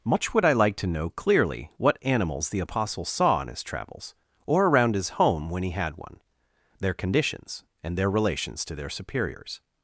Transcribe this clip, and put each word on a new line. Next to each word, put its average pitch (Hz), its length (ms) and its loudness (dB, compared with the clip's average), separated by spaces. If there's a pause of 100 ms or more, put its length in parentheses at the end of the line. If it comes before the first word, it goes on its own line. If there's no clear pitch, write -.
Much 147 300 0
would 220 100 4
I 160 100 4
like 107 240 4
to 101 100 -2
know 82 220 -2
clearly 82 680 0
what 131 240 0
animals 92 480 0
the 101 100 -2
apostle 92 460 -4
saw 165 300 2
on 69 120 -4
his 57 140 -10
travels, - 540 -10 (320)
or 185 180 4
around 123 300 6
his 95 140 0
home 82 400 2
when 90 140 -2
he 92 80 -2
had 82 260 -4
one - 220 -16 (600)
their 92 140 0
conditions, - 720 -2 (180)
and 87 140 -4
their 98 120 2
relations 95 540 -2
to 82 100 -8
their 71 140 -8
superiors. - 720 -6 (240)